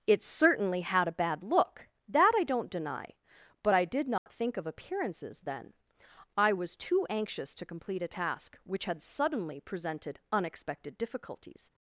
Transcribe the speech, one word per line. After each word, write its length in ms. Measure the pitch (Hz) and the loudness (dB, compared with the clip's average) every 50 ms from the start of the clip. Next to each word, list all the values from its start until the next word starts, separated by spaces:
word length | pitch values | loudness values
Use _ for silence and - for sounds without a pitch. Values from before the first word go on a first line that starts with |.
| _ | _
"It 160 | - 208 202 - | 4 4 4 4
certainly 580 | - - - 302 339 330 - 202 185 180 180 | 2 4 6 6 6 6 4 0 0 0 -2
had 260 | 175 - 190 185 180 | -2 2 2 2 2
a 100 | 170 165 | 2 0
bad 260 | - 170 170 156 151 180 | 0 0 0 -2 -4 -2
look, 460 | 208 320 370 - - _ - - _ _ _ _ | 2 4 4 4 2 _ -20 -20 _ _ _ _
that 260 | - 202 294 349 427 466 | 0 4 6 6 6 6
I 80 | 440 349 | 4 2
don't 280 | - 262 240 196 180 | 2 0 -2 -2 -4
deny; 420 | - 175 156 151 135 - 98 - - _ _ _ - - - _ _ _ | -6 -4 -4 -4 -6 -6 -8 -12 -18 _ _ _ -20 -20 -20 _ _ _
but 140 | - 214 190 | 2 4 6
I 100 | 180 180 | 6 4
did 240 | 170 - 269 302 | 2 0 -2 0
not 240 | 269 233 185 _ - | 0 -2 -4 _ -8
think 240 | - - 233 240 233 | -6 -4 -4 -2 -2
of 100 | - 156 | -4 -6
appearances 760 | 160 - - - - 370 403 339 208 165 - 151 104 - - | -6 -10 -10 -10 -6 -4 -4 -4 -4 -4 -6 -8 -8 -10 -8
then. 320 | - 143 135 127 - - _ _ _ _ _ _ - - - - - _ _ | -8 -8 -8 -8 -10 -14 _ _ _ _ _ _ -20 -20 -20 -20 -20 _ _
I 160 | - 208 214 202 | 2 4 4 2
was 240 | 180 175 170 - | 0 -2 -6 -6
too 280 | _ - - 349 381 370 - | _ -2 2 2 2 2 0
anxious 440 | 214 214 214 208 - - 143 - - | -2 -4 -4 -4 -6 -8 -8 -8 -8
to 100 | - 175 | -10 -10
complete 360 | - 170 170 - - 190 180 | -10 -12 -12 -8 -8 -6 -6
a 60 | 175 | -6
task 520 | 165 - 190 175 165 127 - - - - - _ | -6 -4 -4 -4 -4 -4 -4 -8 -10 -10 -14 _
which 220 | - 190 185 - | -6 -6 -4 -2
had 180 | 208 - 151 - | -4 -4 -2 -4
suddenly 560 | - - - 285 311 302 240 175 156 139 143 | -4 0 0 0 0 0 -2 -4 -4 -8 -10
presented 600 | _ - 202 175 160 165 160 151 - 156 - - _ _ | _ -10 -8 -6 -4 -6 -6 -6 -8 -10 -10 -10 _ _
unexpected 680 | - 208 180 165 - - - - 143 _ - 147 - | 0 0 0 -2 -4 -6 -4 -4 -6 _ -10 -14 -6
difficulties. 720 | - 233 - - 247 - - 120 _ - - - - - - _ _ _ _ | -6 -6 -6 -6 -10 -10 -10 -14 _ -14 -18 -14 -14 -16 -16 _ _ _ _